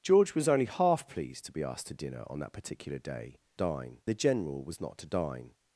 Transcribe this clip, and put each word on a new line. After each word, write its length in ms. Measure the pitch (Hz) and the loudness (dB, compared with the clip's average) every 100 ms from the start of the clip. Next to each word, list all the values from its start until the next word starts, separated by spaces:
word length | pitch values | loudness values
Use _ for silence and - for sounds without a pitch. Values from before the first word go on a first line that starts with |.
George 300 | - 196 196 | 8 6 8
was 160 | 160 151 | 2 4
only 160 | 135 | 4
half 420 | 123 - 180 165 - | 2 4 4 4 0
pleased 380 | - 65 65 | -8 -6 -10
to 60 | - | -10
be 120 | 78 | -6
asked 240 | 69 60 - | -6 -6 -10
to 60 | |
dinner 300 | 73 71 64 57 | -8 -8 -8 -8
on 120 | 73 | -8
that 140 | 69 | -8
particular 440 | - - - - 69 | -10 -12 -12 -8 -8
day 420 | 73 62 58 64 _ | -8 -10 -10 -16 _
dine 460 | - 90 71 62 62 - | -2 -2 0 -8 -8 -6
the 60 | |
General 500 | 110 143 123 80 69 | 2 2 2 -2 -6
was 180 | 67 82 | -8 -8
not 160 | 80 - | -10 -10
to 100 | 76 | -4
dine. 460 | 92 78 64 60 _ _ | -2 -2 -6 -12 _ _